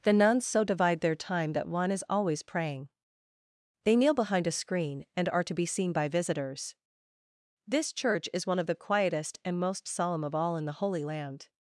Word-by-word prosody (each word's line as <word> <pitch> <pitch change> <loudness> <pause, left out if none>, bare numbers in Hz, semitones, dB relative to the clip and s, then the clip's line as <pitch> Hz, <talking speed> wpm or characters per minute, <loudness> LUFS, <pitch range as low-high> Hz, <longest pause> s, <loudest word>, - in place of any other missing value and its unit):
The 210 - +6
nuns 220 +5 +6
so 220 -1 +4
divide 175 -5 +2
their 165 -2 +2
time 165 -2 -2
that 150 - -2
one 180 +2 0
is 195 -1 -2
always 185 -7 +1
praying. 145 -6 -5 0.9
They 220 +1 +6
kneel 285 +6 +6
behind 200 -8 +1
a - - +2
screen 155 -5 -3
and 180 0 +1
are 175 +1 +2
to 170 - -6
be 175 -1 -1
seen 180 +1 -1
by 155 -3 +1
visitors. 145 -4 -3 0.9
This 295 +3 0
church 215 - 0
is 180 0 -3
one 180 -1 +1
of 180 - 0
the 170 - -1
quietest 175 -5 0
and 180 -1 -2
most 185 +2 -2
solemn 175 -3 -1
of 145 - -5
all 165 +2 0
in 155 - -5
the 145 - -5
Holy 175 -2 -2
Land. 145 -2 -8
175 Hz, 200 wpm, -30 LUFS, 155-195 Hz, 0.9 s, The